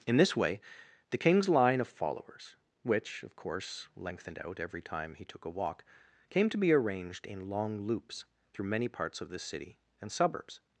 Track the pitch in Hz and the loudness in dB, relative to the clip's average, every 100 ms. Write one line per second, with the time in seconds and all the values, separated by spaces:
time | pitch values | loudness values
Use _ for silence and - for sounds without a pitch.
0 | - 123 190 117 85 98 - - - _ | 4 6 6 6 0 0 -10 -20 -20 _
1 | _ 120 165 190 196 147 123 131 117 - | _ 2 4 6 6 6 6 4 -2 -2
2 | 78 62 - - - - _ _ 123 110 | -2 -2 -10 -18 -20 -20 _ _ 0 0
3 | - - - - - 87 - - - - | 0 -12 -14 -10 -6 -6 -8 -12 -16 -12
4 | 90 90 - 82 85 92 85 85 - 80 | -10 -10 -12 -10 -10 -8 -8 -8 -8 -6
5 | 80 78 90 - 82 87 87 - _ - | -6 -10 -16 -10 -8 -4 -4 -6 _ -20
6 | _ _ _ 185 220 214 185 151 110 95 | _ _ _ 0 0 2 4 6 4 -4
7 | 87 87 - 98 95 101 107 107 101 113 | -8 -12 -10 -10 -6 -4 -2 -4 -2 -2
8 | - - - _ _ - 98 107 120 - | -4 -16 -16 _ _ -6 -2 0 -2 -4
9 | 80 - 82 87 - 73 76 - _ _ | -6 -6 -10 -10 -8 -10 -10 -16 _ _
10 | 107 - 175 - - - _ _ | -12 0 0 0 -12 -20 _ _